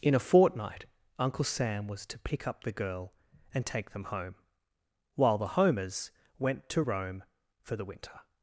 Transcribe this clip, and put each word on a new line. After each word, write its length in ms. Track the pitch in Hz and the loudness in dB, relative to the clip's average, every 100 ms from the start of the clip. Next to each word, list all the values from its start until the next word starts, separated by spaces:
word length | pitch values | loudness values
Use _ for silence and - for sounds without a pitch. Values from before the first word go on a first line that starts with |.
In 140 | 143 | 4
a 40 | 131 | 2
fortnight 640 | - 185 185 120 104 - - _ _ - | 8 8 8 2 -8 -10 -18 _ _ -4
Uncle 260 | 131 - | -4 0
Sam 420 | 143 - 120 104 104 | -4 0 -2 -2 -6
was 200 | 101 - | -8 -10
to 100 | - | -8
pick 300 | - 147 - | -4 -4 -4
up 160 | - | -6
the 80 | 120 | -8
girl 420 | 101 98 92 90 _ _ - - | -4 -4 -4 -10 _ _ -20 -6
and 120 | 135 | -6
take 260 | 120 117 - | -4 -6 -6
them 140 | 104 | -10
home, 280 | 95 101 90 95 _ _ _ _ _ _ _ | -8 -6 -8 -12 _ _ _ _ _ _ _
while 240 | - 127 107 | 2 4 4
the 120 | 101 | 0
Homers 640 | - 190 110 95 - - _ _ _ | 4 4 4 -2 -8 -12 _ _ _
went 280 | 131 135 _ | -2 -2 _
to 120 | 165 | -2
Rome 460 | 135 98 92 92 - _ _ _ | 0 -2 -4 -8 -14 _ _ _
for 120 | - | -8
the 100 | 107 | -6
winter. 360 | 95 - - - _ _ | -6 -10 -16 -18 _ _